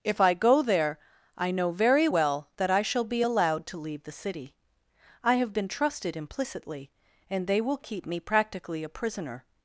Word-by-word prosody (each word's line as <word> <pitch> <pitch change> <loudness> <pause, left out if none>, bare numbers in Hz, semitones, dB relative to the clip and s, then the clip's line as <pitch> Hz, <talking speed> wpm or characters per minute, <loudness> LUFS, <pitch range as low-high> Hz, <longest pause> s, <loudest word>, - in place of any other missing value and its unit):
If 210 -1 -1
I 185 -2 +7
go 245 - +5
there, 160 - +2 0.4
I 180 0 -1
know 180 -1 0
very 255 - +5
well 145 - +1
that 190 -2 0
I 195 +2 +4
shall 240 +2 0
be 235 +1 -1
allowed 170 -9 +2
to 180 - -8
leave 150 -1 -9
the 150 - -12
city. 150 -6 -8 0.7
I 240 +1 +5
have 250 -4 -1
been 210 -3 -1
trusted 285 - -2
implicitly, 155 - -7 0.4
and 190 -2 -2
they 200 +3 +2
will 275 +4 -1
keep 220 - -9
me 170 +1 -4
practically 190 -5 -1
a 155 - -8
prisoner. 160 - -7
190 Hz, 185 wpm, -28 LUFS, 160-230 Hz, 0.7 s, I